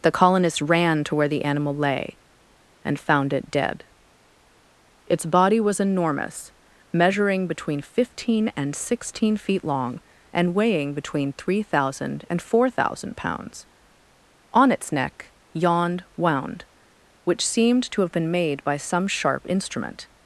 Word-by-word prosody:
The 165 - +5
colonists 180 -2 +4
ran 165 0 +3
to 150 - -2
where 150 -1 +3
the 145 -1 -2
animal 145 0 -1
lay, 140 -2 -2 0.7
and 145 - -2
found 145 -3 +2
it 135 - -3
dead. - - -2 1.2
Its 175 -1 0
body 185 +6 +5
was 210 -3 +1
enormous, 180 -6 -1 0.4
measuring 190 +2 +3
between 155 -3 -5
fifteen 230 - -1
and 145 0 -4
sixteen 225 -1 -1
feet 195 -3 -2
long 135 -1 -3 0.3
and 175 +1 +1
weighing 185 -10 +1
between 145 -1 -4
three 185 +9 -2
thousand 135 - -2
and 175 0 -2
four 240 +6 +3
thousand 245 - -3
pounds. - - -8 0.9
On 255 +3 +7
its - - -3
neck, - - -4 0.2
yawned 175 +1 +1
wound, 160 -7 -1 0.6
which 175 -1 +1
seemed 240 +2 +3
to 205 - 0
have 180 -3 0
been 165 -1 -1
made 160 -6 -1
by 145 0 0
some 175 +5 -1
sharp 200 - -1
instrument. 185 +1 -4
175 Hz, 140 wpm, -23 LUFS, 145-195 Hz, 1.2 s, On